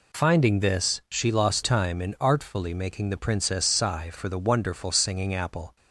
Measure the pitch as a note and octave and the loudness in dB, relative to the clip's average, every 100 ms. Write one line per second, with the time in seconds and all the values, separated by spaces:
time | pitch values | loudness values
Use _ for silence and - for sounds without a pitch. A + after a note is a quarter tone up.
0 | _ - D3+ E3+ B2+ G2+ G2 F#2 - - | _ 0 4 6 6 4 2 2 0 -4
1 | _ - A#2 A2 G#2+ - - A#2+ F2+ F2 | _ -2 0 4 2 2 2 2 2 -2
2 | F2+ - C3 C#3+ - G2+ F2 F2 F#2 - | -4 0 2 2 0 -6 -4 -4 -6 -4
3 | G2+ F#2+ - G#2 - F#2 - - A2 E2 | -4 -2 -2 0 0 -2 0 0 0 -4
4 | E2+ - G2 F#2 F#2+ A#2+ G2 E2+ F#2 - | -8 -8 -6 -2 2 2 0 -4 -2 0
5 | - F#2+ F#2+ F#2 F2 E2+ E2 _ _ | 0 -2 -2 -2 -4 -8 -12 _ _